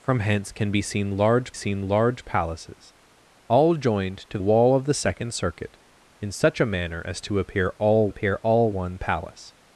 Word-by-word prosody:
From 130 Hz, -3 st, 0 dB
hence 105 Hz, 0 st, -1 dB
can 110 Hz, -3 st, -3 dB
be 100 Hz, 0 st, +1 dB
seen 100 Hz, -1 st, -3 dB
large 115 Hz, +5 st, +2 dB
seen 100 Hz, -2 st, -5 dB
large 115 Hz, +5 st, +1 dB
palaces, 80 Hz, -1 st, -6 dB, 0.6 s
all 160 Hz, +4 st, +6 dB
joined 100 Hz, -9 st, -2 dB
to 110 Hz, -, -6 dB
wall 110 Hz, +6 st, +5 dB
of 135 Hz, -1 st, +1 dB
the 145 Hz, -, +2 dB
second 120 Hz, -3 st, -3 dB
circuit -, -, -6 dB, 0.4 s
in 105 Hz, -1 st, -8 dB
such 155 Hz, -, +1 dB
a 160 Hz, -, +4 dB
manner 85 Hz, -4 st, -4 dB
as 90 Hz, -1 st, -7 dB
to 100 Hz, -2 st, -2 dB
appear 95 Hz, 0 st, -2 dB
all 105 Hz, -1 st, +4 dB
appear 100 Hz, 0 st, -3 dB
all 115 Hz, -1 st, +3 dB
one 90 Hz, -1 st, -6 dB
palace. -, -, -6 dB
105 Hz, 180 wpm, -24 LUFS, 95-115 Hz, 0.6 s, all